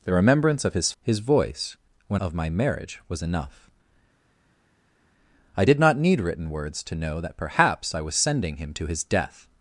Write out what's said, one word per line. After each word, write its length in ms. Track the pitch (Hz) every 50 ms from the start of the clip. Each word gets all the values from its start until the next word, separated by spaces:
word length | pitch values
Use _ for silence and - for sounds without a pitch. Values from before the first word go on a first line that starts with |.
| _
The 100 | - 90
remembrance 520 | 90 95 117 139 151 147 156 147 139 -
of 80 | 98 -
his 180 | 95 - - - _
his 180 | _ 123 113 104
voice, 560 | 107 131 147 131 76 - - - - - - _ _ _ _ _ _
when 140 | _ 101 98
of 140 | 98 87 80
my 160 | 87 80 80
marriage 500 | 82 92 135 143 - - 95 - - - _
was 140 | _ 87 80
enough. 480 | - 82 87 82 73 67 - - _ _ _ _ _ _ _ _ _ _ _ _ _ _ _ _ _ _ _ _ _ _ _ _ _ _ _ _ _ _ _ _ _ _ _ _ _ _ _
I 80 | -
did 180 | 117 127 151 143
not 180 | 160 160 135
need 220 | 131 156 180 190 131
written 300 | 90 85 - 82 82 78
words 340 | 76 76 73 78 73 - -
to 120 | - 82
know 240 | 80 80 78 76 82
that 160 | 85 80 -
perhaps 580 | - 85 78 - - 170 135 85 - - - -
I 80 | 80
was 140 | 78 78 -
sending 420 | - - 151 147 135 92 80 73
him 160 | 71 76 73 78
to 120 | - 80
his 180 | 78 82 - -
death! 440 | _ 107 92 73 - - - - _ _ _